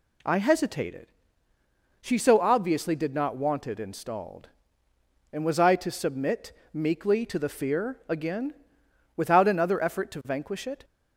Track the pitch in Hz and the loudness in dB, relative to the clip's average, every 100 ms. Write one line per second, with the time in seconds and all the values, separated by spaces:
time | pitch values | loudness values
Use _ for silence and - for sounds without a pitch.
0 | _ _ - 180 214 320 262 - 90 87 | _ _ -2 0 2 2 2 -4 -8 -8
1 | - _ _ _ _ _ _ _ _ _ | -20 _ _ _ _ _ _ _ _ _
2 | - 240 - 220 185 240 180 156 - 156 | -4 2 6 6 6 2 2 -2 0 -2
3 | 151 139 143 127 143 143 131 107 101 98 | -2 -2 -2 -2 -2 -2 -6 -8 -8 -10
4 | - 107 90 85 - _ _ _ _ _ | -8 -8 -10 -16 -20 _ _ _ _ _
5 | _ _ _ 151 156 160 175 180 - - | _ _ _ -4 -2 4 4 4 -2 -4
6 | 160 135 139 226 - - _ 151 156 170 | -4 -2 -2 -2 -6 -20 _ -4 -2 -2
7 | 202 214 233 170 143 - 139 151 226 262 | 0 0 0 -4 -4 -4 -2 -2 -4 -10
8 | - 160 160 196 277 - _ _ _ _ | -6 -4 -4 -4 -6 -10 _ _ _ _
9 | _ - 160 170 196 180 175 196 165 - | _ -6 6 6 8 4 2 2 0 -2
10 | - 160 - 139 - 196 254 277 - _ | -8 -10 -6 -6 -6 -8 -8 -10 -14 _
11 | _ | _